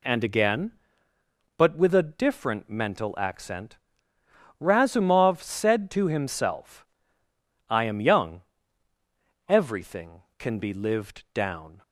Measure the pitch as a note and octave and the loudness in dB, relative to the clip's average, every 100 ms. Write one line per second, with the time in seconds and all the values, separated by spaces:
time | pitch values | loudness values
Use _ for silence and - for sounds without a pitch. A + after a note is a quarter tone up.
0 | B2+ A#2+ G#2+ A2+ G#2 A2+ G#3+ _ _ _ | -2 -2 0 2 2 0 -6 _ _ _
1 | _ _ _ _ _ - D#3+ E3 F3+ F#3+ | _ _ _ _ _ 2 2 4 2 2
2 | D#3 - C4+ - - G#2 - G#2+ G#2+ G2 | 0 -2 -2 -2 -6 -6 -6 -6 -4 -4
3 | G#2+ - F#2+ - - F#2 A2 - _ _ | -6 -4 -6 -6 -10 -10 -12 -20 _ _
4 | _ _ _ _ - _ D#3 G#3+ C4+ A#3+ | _ _ _ _ -20 _ 0 2 2 2
5 | F#3 F#3 F#3+ F3 - - G#3+ A3+ G3 G3 | 4 6 4 2 -10 -2 2 2 0 -2
6 | F#3+ D#3 C#3 - G2+ C#2+ - - _ _ | 0 -2 -4 -2 -4 -4 -14 -20 _ _
7 | _ _ _ _ _ _ _ A2+ A2+ G#2 | _ _ _ _ _ _ _ -2 0 0
8 | A#2+ G3 E2+ E2+ _ _ _ _ _ _ | 4 4 2 -10 _ _ _ _ _ _
9 | _ _ _ _ - G#3+ C#3+ G2+ E2 F#2 | _ _ _ _ 0 2 2 -6 -8 -14
10 | E2+ E2+ _ _ C3 A2 G#2 G2 G#2+ A2 | -14 -20 _ _ -6 -4 -4 -4 -2 -2
11 | G#2 - _ - G2 E2 D#2 F#2 _ | -4 -18 _ -4 -4 -6 -14 -20 _